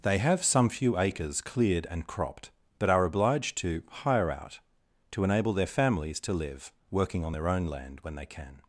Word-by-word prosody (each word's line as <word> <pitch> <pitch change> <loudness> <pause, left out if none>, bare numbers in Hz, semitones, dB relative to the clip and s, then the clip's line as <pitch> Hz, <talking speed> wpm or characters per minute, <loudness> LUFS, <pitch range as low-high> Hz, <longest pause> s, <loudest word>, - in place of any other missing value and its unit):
They 100 -1 +3
have 180 - +2
some 130 -8 +6
few 120 -4 0
acres 85 -6 -1
cleared 95 -8 0
and 85 -1 -7
cropped, - - -7 0.3
but 105 - +1
are 95 0 +6
obliged 105 - +1
to 85 -2 -3
"hire - - +1
out", - - -9 0.5
to 95 - -2
enable 105 +3 +2
their 95 -2 0
families 85 - 0
to 100 - -3
live, 70 -6 -7 0.2
working 95 -2 -1
on 80 0 -5
their 80 +1 -4
own 90 -1 0
land 70 -2 -10
when 80 -2 -10
they 70 0 -10
can. 70 -4 -15
90 Hz, 195 wpm, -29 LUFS, 80-105 Hz, 0.5 s, some